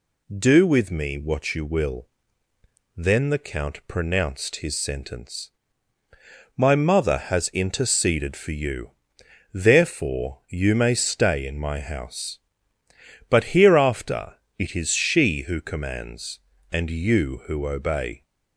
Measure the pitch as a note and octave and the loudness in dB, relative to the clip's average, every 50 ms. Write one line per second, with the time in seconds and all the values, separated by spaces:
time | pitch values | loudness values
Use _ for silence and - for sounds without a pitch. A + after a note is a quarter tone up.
0 | _ _ _ _ _ _ G2+ G2 - C3 C#3 E3 F#3+ F3+ D3 B2+ G#2+ - F2 D#2 | _ _ _ _ _ _ -10 0 4 6 6 8 6 6 4 2 2 0 -4 -4
1 | D2 C#2+ C#2 C#2+ D2 D#2 D#2 D2 - - - D#2+ D2+ D2 D#2+ D#2+ D2+ C#2 B1+ B1 | -2 -4 -4 -6 -4 -4 -4 -4 -4 -6 -6 -6 -4 -2 -2 -2 -2 -2 -4 -8
2 | B1 _ _ _ _ _ _ _ _ _ _ _ _ _ _ _ _ _ _ E2+ | -14 _ _ _ _ _ _ _ _ _ _ _ _ _ _ _ _ _ _ -4
3 | E2+ F#2 G#2 A#2+ C#3 C#3+ D3 C#3+ _ - - D#2 D2 D2 C#2+ - _ - - F2+ | 0 2 2 2 2 0 -2 -4 _ -6 -6 -4 -4 -4 -6 -10 _ -6 -4 -4
4 | E2+ E2 F2+ F#2+ F2 D2 C#2 - - - - - - D2+ - - - - C#2+ C#2 | -2 0 0 0 -2 -2 -4 -8 -10 -12 -10 -8 -8 -8 -6 -6 -6 -6 -6 -8
5 | C2+ - - A#1+ A#1 - - - - _ _ _ _ _ _ _ _ _ _ _ | -8 -12 -12 -14 -14 -14 -14 -16 -16 _ _ _ _ _ _ _ _ _ _ _
6 | _ _ - _ _ - - - - _ _ - B2+ C3+ C#3+ D3 D3 E3 F#3+ G3 | _ _ -20 _ _ -20 -20 -20 -20 _ _ 2 4 4 4 4 4 4 4 4
7 | C#3 D#2+ C#2+ C2 - - F#2 F2+ - - - F#2 F#2 F#2 - - - - - - | 4 2 -2 -2 -2 -2 -2 -2 -2 -2 -2 -2 -2 -2 -2 -4 -2 0 0 0
8 | - F#2+ E2 D2 C#2+ C#2 C2+ - - - D#2 D2 D2 C#2+ C2+ B1 - - _ _ | 2 0 0 0 -4 -6 -8 -10 -8 -8 -6 -4 -4 -6 -6 -8 -10 -14 _ _
9 | _ _ _ _ - _ - _ _ _ - F#2+ F2+ A2 B2+ D#3+ E3+ - - - | _ _ _ _ -20 _ -20 _ _ _ -10 4 6 8 8 8 6 2 -4 -6
10 | - C#2 B1+ B1+ B1 C#2 C#2 _ _ _ - F2 F#2+ G2+ G#2+ A#2 A#2+ A#2+ B2 - | -6 -4 -4 -4 -6 -8 -10 _ _ _ -4 0 2 2 4 4 2 2 2 0
11 | - - - - A#2+ G2 D#2+ C#2 C2+ C2+ C#2 D2 D2 D2 D2 C#2+ C#2 D2 D2+ C2+ | -2 -4 0 0 2 2 2 0 -4 -6 -8 -6 -6 -6 -6 -6 -8 -8 -10 -10
12 | B1 A#1+ - - - - - _ _ _ _ _ _ _ _ _ _ _ _ _ | -10 -12 -12 -12 -12 -12 -14 _ _ _ _ _ _ _ _ _ _ _ _ _
13 | - - - - _ _ B2 A#2 - - - F3 G3 G3+ F3 D3+ C#3 C3 A2+ - | -20 -20 -20 -20 _ _ 2 2 2 2 4 6 8 8 8 8 6 4 0 -2
14 | - - B1+ A#1 G1+ - - _ _ _ _ - F#2 - - F2 D#2+ - - - | -6 -6 -6 -6 -6 -12 -18 _ _ _ _ -6 -6 -4 -4 -6 -4 -2 -2 -2
15 | - - - E3+ D3 G#2 D2+ C#2+ C2 F2 F2 D#2 - - - D#2 C#2+ C2 C2 A#1+ | -2 0 2 2 2 2 0 -4 -4 -6 -6 -6 -6 -6 -8 -6 -6 -6 -8 -8
16 | A1+ A#1 A#1+ A#1 - - - _ _ _ _ _ _ _ - E2+ E2+ D#2+ E2 E2 | -10 -12 -14 -14 -14 -14 -14 _ _ _ _ _ _ _ -4 -4 -2 -2 -4 -2
17 | F2 A2 A#2 G#2 D2+ C2+ C2 B1+ - - D#2 D2 C#2+ C#2+ C#2+ C#2 C#2 E2 D#2 C#2+ | 0 2 2 2 2 0 -6 -10 -8 -6 -6 -4 -4 -4 -6 -4 -4 -4 -2 -2
18 | B1+ A#1+ A1 _ _ _ _ _ _ _ _ | -4 -6 -10 _ _ _ _ _ _ _ _